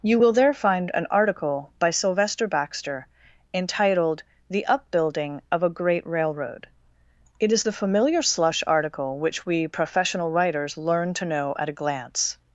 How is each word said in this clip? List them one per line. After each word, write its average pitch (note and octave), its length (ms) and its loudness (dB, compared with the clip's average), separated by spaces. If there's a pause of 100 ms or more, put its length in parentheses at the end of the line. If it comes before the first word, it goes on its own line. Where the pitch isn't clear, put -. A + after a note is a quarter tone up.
You A3+ 160 4
will A#3 140 8
there C4 220 6
find F#3 400 0
an E3+ 180 -2
article E3 640 0
by E3+ 140 2
Sylvester G3+ 560 0
Baxter D3 600 -6 (460)
entitled F#3 680 2 (260)
"The G3 160 -2
Upbuilding D#3 760 0 (100)
of E3+ 100 0
a F3 80 2
Great F3 380 -2
Railroad." D#3 600 -4 (760)
It G#3+ 100 2
is A3 140 2
the G#3+ 100 -2
familiar G#3+ 480 2
"slush" - 460 0
article D3 520 -2
which D#3+ 280 -4
we E3 220 0
professional F3 600 -2
writers D#3+ 460 0
learn E3+ 380 0
to F#3+ 100 -4
know D3 340 -2
at D3 120 -4
a - 20 -10
glance. C#3+ 640 -4 (180)